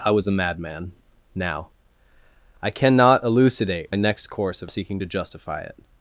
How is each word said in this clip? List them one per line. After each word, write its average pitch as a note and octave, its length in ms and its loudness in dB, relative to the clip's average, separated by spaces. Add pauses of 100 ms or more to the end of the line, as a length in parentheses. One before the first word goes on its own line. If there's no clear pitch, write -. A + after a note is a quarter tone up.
I G#2+ 80 2
was G#2 140 2
a G2 60 0
madman, F2 640 -4 (420)
now. E2+ 320 -6 (960)
I G#2+ 80 -2
cannot C3 520 6
elucidate A2+ 720 2
next G#2 340 0
course F#2+ 340 -6
of F2 80 -14
seeking G2 320 -6
to F#2 80 -6
justify E2+ 540 -8
it. - 260 -16 (140)